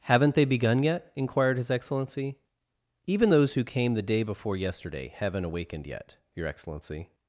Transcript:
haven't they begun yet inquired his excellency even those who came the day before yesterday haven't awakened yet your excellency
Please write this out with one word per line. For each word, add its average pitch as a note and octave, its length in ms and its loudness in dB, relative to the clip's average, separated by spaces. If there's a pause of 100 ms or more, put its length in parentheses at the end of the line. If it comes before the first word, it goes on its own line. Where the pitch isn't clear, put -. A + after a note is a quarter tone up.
haven't C3+ 340 4
they D3+ 100 6
begun B2 380 2
yet E3 320 -4
inquired C3 420 0
his B2 140 -4
excellency C3+ 680 -6 (680)
even G#3 240 4
those D3 240 6
who B2+ 100 0
came A#2+ 300 0
the A2 80 0
day A2 220 0
before G#2 320 -4
yesterday E2 520 -6
haven't F#2+ 360 -4
awakened E2 420 -6
yet - 320 -14 (160)
your E2 120 -6
excellency D#2 680 -10 (160)